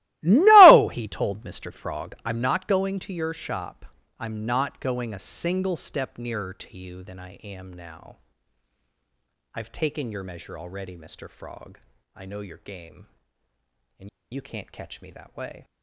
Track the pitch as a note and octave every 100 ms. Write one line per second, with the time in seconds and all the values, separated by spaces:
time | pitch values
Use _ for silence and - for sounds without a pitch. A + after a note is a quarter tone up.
0 | _ _ D3+ A#3 G4+ G#4+ F4+ F3 A2+ B2
1 | A2 - G#2+ G2+ F#2+ - - - F2+ D2+
2 | E2+ - A2+ A#2 B2+ E3 - F#3+ G3 G3
3 | - F3 D#3+ D#3+ - G#2 F2 - - -
4 | _ _ A2+ G#2+ A2 B2 C#3 - C3+ B2
5 | A#2+ F#2+ - - E3+ F#3 F#3+ F3 - C#3+
6 | C3 - A#2+ A2 F#2+ F#2+ - F#2 F#2 F2+
7 | F#2 F#2 F#2 F#2+ G#2 F#2+ F#2+ F2 E2+ E2
8 | - B2 _ _ _ _ _ _ _ _
9 | _ _ _ _ _ A#2+ A2 - D#3 D3+
10 | B2 G#2 F#2 F2 - E2+ F2 G2 F#2+ F2+
11 | D#2+ - F2 - D2+ - - G2 _ _
12 | _ - F#2+ G#2 G#2 D#2+ - F#2 E2 E2
13 | - _ _ _ _ _ _ _ _ _
14 | G2 _ _ C3 - A2 - - F2+ -
15 | F2 E2 - - C3 - - _